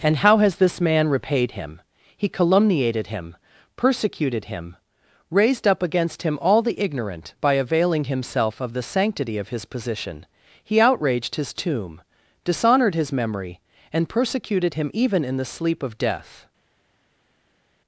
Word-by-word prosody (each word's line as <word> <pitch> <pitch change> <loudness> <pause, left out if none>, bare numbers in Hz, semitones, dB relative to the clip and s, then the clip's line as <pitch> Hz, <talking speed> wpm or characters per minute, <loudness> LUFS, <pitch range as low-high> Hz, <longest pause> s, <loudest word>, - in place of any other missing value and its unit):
And 155 0 +3
how 210 +7 +7
has 205 -4 +4
this 185 -1 +2
man 160 -2 +3
repaid 130 -2 0
him? 80 -6 -11 0.4
He 205 - -1
calumniated 175 - +2
him, 85 -6 -9 0.4
persecuted 190 - 0
him, 85 -1 -10 0.5
raised 220 +6 +3
up 190 -2 +3
against 170 0 -1
him 150 -4 -1
all 205 +8 +5
the 235 - -2
ignorant 110 - -5
by 145 -1 +3
availing 155 +4 +1
himself 125 -5 -2
of 125 -3 -6
the 125 0 -4
sanctity 150 - -1
of 105 +1 -6
his 115 -3 -6
position; 110 -11 -7 0.4
he 215 +1 +3
outraged 145 - +3
his 150 -2 -4
tomb, 105 - -5 0.4
dishonored 230 +3 +4
his 155 -3 -1
memory, 100 -9 -4 0.3
and 165 +1 0
persecuted 215 - -1
him 150 -2 -3
even 220 -7 +1
in 130 0 -4
the 130 - -3
sleep 165 +3 -3
of 115 -4 -7
death! - - -4
150 Hz, 150 wpm, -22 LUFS, 115-190 Hz, 0.5 s, how